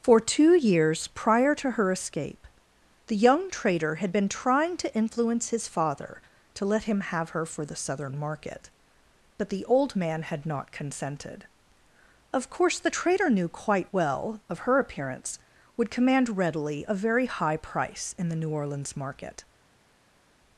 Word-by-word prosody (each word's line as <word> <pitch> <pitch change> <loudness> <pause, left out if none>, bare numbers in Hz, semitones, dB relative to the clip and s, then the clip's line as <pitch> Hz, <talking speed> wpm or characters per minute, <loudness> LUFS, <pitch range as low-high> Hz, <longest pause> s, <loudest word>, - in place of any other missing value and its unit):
For 230 -2 +8
two 305 - +6
years 165 - +3
prior 240 +6 +4
to 275 -2 -2
her 220 -5 +1
escape, 185 - -6 0.6
the 225 - -2
young 265 - +5
trader 170 - 0
had 200 +3 -3
been 200 0 +2
trying 285 - +2
to 320 -2 -4
influence 230 +1 0
his 230 -1 -2
father 155 -4 -3 0.3
to 200 - -4
let 215 +2 +1
him 210 -3 0
have 165 -3 -4
her 160 -2 -3
for 160 -2 -8
the - - -11
Southern 135 -1 -6
market; 150 +1 -9 0.7
but 210 -3 -4
the 195 -2 -5
old 260 +1 +3
man 160 -4 -2
had 160 -2 -7
not 150 -4 -6
consented. 145 0 -9 0.9
Of 260 -1 -2
course 360 0 +2
the 340 - +1
trader 365 +3 +2
knew 190 -8 +3
quite 200 +2 -1
well" 180 +5 -1
of 175 -2 -7
her 260 +2 +4
appearance 140 - -5 0.4
would 235 -2 -1
command 250 -3 +3
readily 155 -4 -2
a 215 - 0
very 225 +5 +2
high 155 -9 -1
price - - -5
in 175 -3 -3
the 165 - -4
New 160 -1 -4
Orleans 145 -2 -5
market. 140 -1 -10
200 Hz, 160 wpm, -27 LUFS, 155-245 Hz, 0.9 s, For